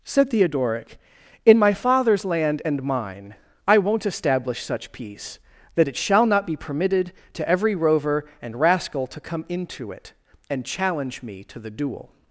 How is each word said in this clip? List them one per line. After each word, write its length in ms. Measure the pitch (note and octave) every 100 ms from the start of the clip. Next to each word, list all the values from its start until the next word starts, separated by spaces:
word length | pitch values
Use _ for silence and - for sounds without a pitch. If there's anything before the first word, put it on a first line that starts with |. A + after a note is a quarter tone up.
Said 260 | - C#4 C#4
Theodoric: 680 | A3 F3 C#3+ B2 A2+ - - _ _ - _
"In 120 | - A3+
my 160 | G#3
father's 520 | G3+ B3 C4 A#3 G3+
land 360 | G3 E3+ D#3 D3+
and 200 | D#3+ C#3+
mine 520 | C3+ C3 G#2 F#2+ G2+ - _ _ -
I 100 | G#3+
won't 280 | F#3+ A3
establish 580 | G3+ - D3+ C3 B2+ A#2+
such 300 | - B2 -
peace 460 | - A2 G2 - - _ _ -
that 140 | - C#3+
it 80 | C3
shall 300 | - G3+ A#3
not 200 | G3+ G3
be 100 | D3+
permitted 560 | - C#3+ F#3 F#3 F3+ - _
to 140 | - -
every 260 | F3+ G#3+
rover 500 | F#3+ D#3+ D#3 D3 D3 D3 -
and 180 | B2 A#2
rascal 460 | D#3+ F3+ - C#3+ C3
to 120 | -
come 240 | - E3 D#3+
into 440 | F3 F3 - G#2+
it 220 | F#2 - _ _ _ _
and 160 | C3+
challenge 580 | A#2+ - F#3+ D#3+ C3 -
me 220 | A#2 F#2+
to 140 | G2+ B2
the 120 | G#2+
duel". 400 | A2 C#3+ G2 - _ _